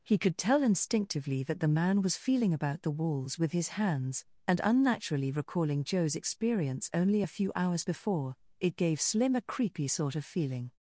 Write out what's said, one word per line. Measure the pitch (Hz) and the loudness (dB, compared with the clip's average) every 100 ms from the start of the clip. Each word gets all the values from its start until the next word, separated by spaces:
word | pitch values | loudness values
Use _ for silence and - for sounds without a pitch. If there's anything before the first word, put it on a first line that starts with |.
He | - 208 | 2 2
could | 190 - | 2 0
tell | 190 285 | 2 4
instinctively | 262 185 - 220 196 151 139 135 | 4 2 0 -2 -2 -4 -2 -2
that | 135 160 | -2 0
the | 156 | 2
man | 156 180 202 | 4 2 2
was | 185 - | 0 -2
feeling | - 262 214 | 0 2 2
about | 156 147 147 | 0 -2 -2
the | 160 | -4
walls | 147 165 143 131 - | -2 -2 -2 -4 -2
with | 160 | 0
his | 175 160 | 0 -4
hands. | - 214 139 131 131 - - - | -2 0 0 -2 -6 -12 -8 0
And | 180 | 2
unnaturally, | 208 247 269 226 - 143 135 | 4 4 4 0 -2 -2 0
recalling | 143 - 180 156 143 | -2 -2 -2 0 0
Joe's | 139 185 160 | 0 0 0
experience | 147 - - 226 226 139 131 - | -2 -6 -4 0 0 0 -2 -2
only | 170 185 208 | 0 2 2
a | 190 | 0
few | - 196 | -2 -2
hours | 180 180 175 | 0 0 0
before, | - 165 - 175 131 135 - _ | -2 -4 -2 -2 -2 -8 -18 _
it | 180 - | -2 2
gave | 170 156 | 0 2
Slim | - 214 262 254 | 0 2 2 0
a | |
creepy | - - 226 - 139 | -2 -2 -2 0 -4
sort | - 143 | -2 -2
of | 151 | -2
feeling. | - 185 143 127 123 _ | -4 -2 -2 -4 -8 _